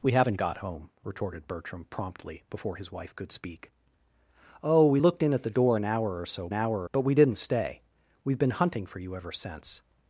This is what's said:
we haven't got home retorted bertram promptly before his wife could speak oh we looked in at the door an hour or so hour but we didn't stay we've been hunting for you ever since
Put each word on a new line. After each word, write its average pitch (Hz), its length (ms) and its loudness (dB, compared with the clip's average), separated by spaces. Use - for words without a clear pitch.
we 131 100 2
haven't 123 240 4
got 90 200 -2
home 82 320 -8
retorted 90 440 -8
bertram 85 380 -10
promptly 87 640 -10
before - 260 -6
his 90 160 -12
wife 85 240 -12
could 95 160 -10
speak - 400 -12
oh 156 240 8
we 139 120 6
looked 175 260 4
in 147 100 4
at 127 100 0
the 110 80 -4
door 123 260 4
an 104 80 0
hour 107 340 -2
or 87 60 -6
so 87 280 -4
hour 107 380 -2
but 135 100 0
we 139 120 2
didn't 135 220 6
stay 107 460 -4
we've 135 140 -2
been 139 140 2
hunting 117 340 -2
for - 140 -16
you 92 160 -10
ever 87 160 -10
since - 500 -10